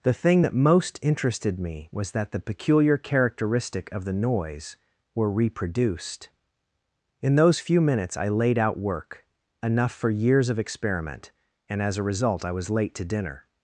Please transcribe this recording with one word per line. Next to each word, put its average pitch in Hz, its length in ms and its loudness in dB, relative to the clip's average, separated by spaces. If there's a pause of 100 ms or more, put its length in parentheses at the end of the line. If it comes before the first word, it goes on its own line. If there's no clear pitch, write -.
The 127 100 2
thing 175 280 4
that 160 140 2
most 151 480 4
interested 123 560 0
me 80 340 -8
was 101 200 -6
that 107 200 -4
the 98 80 -4
peculiar 151 560 2
characteristic 120 960 -2
of 95 140 -6
the 98 80 -2
noise 95 640 -4 (380)
were 110 160 0
reproduced. 104 1000 -2 (880)
In 135 160 2
those 160 240 6
few 170 220 2
minutes 120 340 0
I 95 120 -2
laid 113 300 2
out 110 200 0
work 95 480 -6 (360)
enough 120 300 0
for - 160 -4
years 117 400 2
of 113 100 -2
experiment, 85 760 -6 (360)
and 104 140 -2
as 101 160 -2
a 104 40 -4
result 101 440 -2
I 87 60 -4
was 90 180 -6
late 110 240 -2
to 101 100 -8
dinner. 87 400 -6 (200)